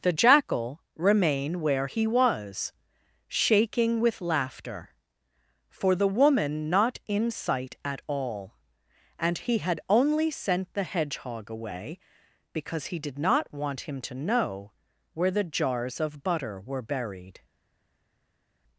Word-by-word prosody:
The 180 - +3
jackal 165 - +5 0.2
remain 170 -4 +2
where 135 -3 +1
he 220 +10 -1
was, 220 - +1 0.6
shaking 230 +1 +3
with 230 -4 +1
laughter, 150 -7 -3 0.8
for 185 -1 +1
the 200 +2 +3
woman 195 - +3
not 210 +7 +3
in 215 +3 0
sight 130 - -3
at 140 -1 -4
all, 120 - -4 0.6
and 170 0 0
he 240 -2 0
had 175 -5 -2
only 300 +8 +4
sent 190 -9 -2
the 200 - -1
hedgehog 135 - -4
away 110 - -8 0.6
because 160 -1 -5
he 175 -3 -5
did 145 -2 -7
not 175 +6 +2
want 145 -2 -4
him 140 -2 -7
to 125 - -7
know 135 - -1 0.4
where 180 +3 +1
the 205 +1 +1
jars 125 -6 -2
of 150 -2 -3
butter 135 - -2
were 130 +4 -6
buried. 100 -8 -6
160 Hz, 130 wpm, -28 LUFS, 130-205 Hz, 0.8 s, jackal